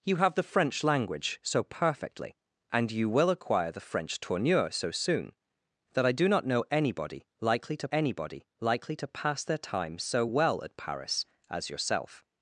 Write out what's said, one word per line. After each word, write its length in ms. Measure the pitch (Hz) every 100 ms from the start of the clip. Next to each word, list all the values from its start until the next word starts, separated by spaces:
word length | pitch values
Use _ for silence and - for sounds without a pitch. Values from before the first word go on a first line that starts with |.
You 120 | -
have 180 | 180 190
the 160 | 185 -
French 340 | 196 147 -
language 560 | 151 143 101 76 - -
so 180 | - 123
perfectly, 680 | - - 165 147 - - - - _ _ _
and 180 | 120 117
you 160 | 110 110
will 220 | 120 175
acquire 420 | 180 - 101 85
the 160 | 98 -
French 320 | 98 80 -
'tournure' 520 | - 90 131 180 82
so 180 | - 87
soon, 440 | - - 147 64 _ _ _ _ _ _
that 140 | - 127
I 40 |
do 160 | 127 185
not 180 | 202
know 180 | 131 123 -
anybody 520 | 151 143 87 76 71 _ _
likely 380 | 113 120 - 151
to 100 | 139
anybody 520 | 151 147 90 78 71 _ _
likely 380 | 113 120 - 156
to 100 | 139
pass 380 | - 147 143
their 140 | - 156
time 400 | - 98 82 82
so 280 | - 123
well 380 | 117 127 156 92
at 140 | - -
Paris 480 | - 71 69 - - _ _
as 200 | 87 -
yourself. 540 | 71 - 101 - - _ _